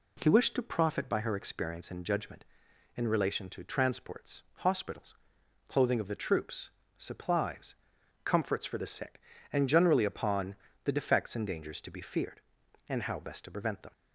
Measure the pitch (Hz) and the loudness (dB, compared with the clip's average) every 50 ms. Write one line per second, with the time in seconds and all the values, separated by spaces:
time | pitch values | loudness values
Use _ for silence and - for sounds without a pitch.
0 | _ _ _ - - 156 165 240 247 - - - 226 - - - 160 160 - - | _ _ _ 2 4 6 6 6 6 4 -2 -2 -4 0 0 2 2 2 2 -2
1 | 131 123 113 107 107 113 104 98 - - - - 87 82 82 82 - - 95 90 | -2 0 -2 0 0 0 -2 -2 -4 -8 -4 -4 -4 -4 -4 -6 -8 -8 -8 -6
2 | 87 101 104 104 - - - - - - - - _ _ _ _ _ _ _ - | -2 0 0 0 -2 -8 -14 -18 -18 -20 -20 -20 _ _ _ _ _ _ _ -2
3 | 120 113 110 104 98 98 - - 95 95 - - 90 - - - 131 127 120 - | 0 0 2 2 2 0 0 -4 -8 -8 -10 -12 -12 -4 0 2 2 2 2 -2
4 | - - - - _ - - - _ _ _ - - 175 190 - - - 76 73 | -8 -10 -12 -12 _ -16 -18 -18 _ _ _ 0 0 0 0 0 -6 -8 -10 -10
5 | _ - - _ _ _ _ _ _ _ _ _ _ - - 139 131 123 127 117 | _ -20 -20 _ _ _ _ _ _ _ _ _ _ 0 4 4 4 4 4 0
6 | 101 95 104 - - - 196 - - - - - - - _ _ _ _ _ _ | 0 -2 -4 -6 2 2 2 2 2 -2 -12 -12 -12 -14 _ _ _ _ _ _
7 | - - 117 - - - 175 165 123 87 73 - - - - _ _ _ _ _ | -10 -10 -10 -8 -2 0 0 2 0 -2 -6 -10 -16 -18 -18 _ _ _ _ _
8 | _ _ _ _ _ - - 170 147 - 139 - - - - 107 95 - - - | _ _ _ _ _ 2 2 2 2 2 -2 -2 -2 -6 -4 -4 -4 -4 -6 -8
9 | - - _ - _ - - - - - - 143 143 127 139 165 180 175 156 127 | -8 -10 _ -20 _ -20 -20 -20 -14 -4 0 0 2 4 6 6 6 6 6 6
10 | 107 101 - - - 107 101 98 92 95 101 _ _ _ _ _ _ - 135 - | 4 2 0 0 0 0 2 0 -2 -4 -8 _ _ _ _ _ _ -2 -2 -2
11 | - - 139 101 - - - 117 110 98 87 80 76 78 76 - - - 82 85 | 2 2 2 2 2 -2 -4 -4 -2 -2 -4 -6 -6 -8 -8 -8 -10 -10 -12 -12
12 | - - - 170 117 - - - _ _ _ _ _ _ _ _ _ - 139 123 | -12 -4 -4 -2 -4 -4 -8 -18 _ _ _ _ _ _ _ _ _ -6 -6 -4
13 | - - 98 80 82 85 80 - - 90 87 104 101 113 104 - - - _ _ | -4 -4 -6 -6 -6 -10 -12 -10 -14 -10 -10 -4 -4 -4 -6 -6 -12 -20 _ _
14 | _ _ | _ _